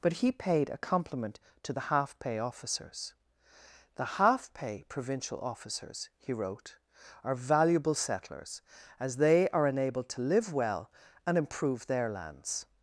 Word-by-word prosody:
But 175 -1 +4
he 250 +8 +3
paid 170 - +2
a - - -8
compliment 140 - -2 0.2
to 140 - -4
the 135 +3 -3
half 140 -1 +2
pay 115 -5 -4
officers. 120 +1 -4 0.8
'The - - -2
half 225 +6 +6
pay 105 -2 -8
provincial 135 -1 -5
officers,' - - -6
he - - -9
wrote, 105 -5 -6 0.5
'are 135 +1 0
valuable 155 +4 +4
settlers, - - -4 0.4
as 130 0 -4
they 160 +5 +7
are 145 - +4
enabled 130 -2 0
to 125 - -5
live 185 - +3
well 140 - -1 0.4
and 175 0 +3
improve 140 -5 -1
their 125 -3 +1
lands.' 80 -9 -5
140 Hz, 145 wpm, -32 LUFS, 125-165 Hz, 0.8 s, they